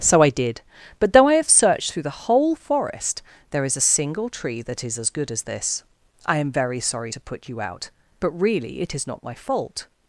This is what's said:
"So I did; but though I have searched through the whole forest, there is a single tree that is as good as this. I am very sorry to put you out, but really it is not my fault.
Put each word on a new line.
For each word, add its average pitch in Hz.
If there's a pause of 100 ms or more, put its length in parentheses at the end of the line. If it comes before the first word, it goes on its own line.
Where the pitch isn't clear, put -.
"So 160
I 147
did; 120 (380)
but 202
though 262
I 302
have -
searched -
through 160
the 143
whole 294
forest, - (300)
there 143
is 135
a 135
single 160
tree 117
that 123
is 117
as 113
good 147
as 113
this. - (420)
I 151
am 143
very 127
sorry 117
to 117
put -
you 113
out, 92 (280)
but 175
really 165
it -
is 139
not -
my 120
fault. - (220)